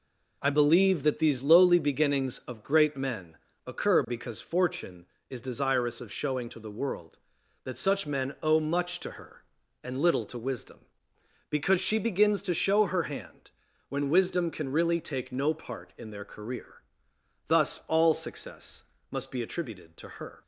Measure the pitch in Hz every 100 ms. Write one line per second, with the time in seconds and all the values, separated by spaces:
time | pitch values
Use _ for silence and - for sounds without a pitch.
0 | _ _ _ _ 143 143 147 170 196 175
1 | 139 - 156 131 139 170 180 175 143 135
2 | 147 143 131 - - 110 - 156 151 143
3 | 135 110 85 82 _ _ - 117 208 170
4 | 123 117 131 107 - 175 185 - 101 90
5 | 85 _ _ 127 131 120 135 131 120 -
6 | 110 - 143 131 117 117 107 104 139 101
7 | 82 _ _ _ _ _ 135 123 196 196
8 | 151 139 131 - 156 160 156 175 170 -
9 | 117 - - - _ _ _ _ 127 127
10 | 170 135 107 120 123 123 - 80 _ _
11 | _ _ _ _ _ 151 170 185 - 214
12 | 214 180 208 202 - 170 - 208 202 180
13 | 147 135 87 - - _ _ _ _ 139
14 | 143 170 185 185 170 - 135 147 170 170
15 | - 135 123 127 143 156 - 101 87 -
16 | 110 104 101 - 107 120 - - _ _
17 | _ _ _ _ _ 160 147 - - 160
18 | 165 156 - - 101 78 - - _ _
19 | _ 135 - 127 113 - 135 92 82 -
20 | 98 - 131 85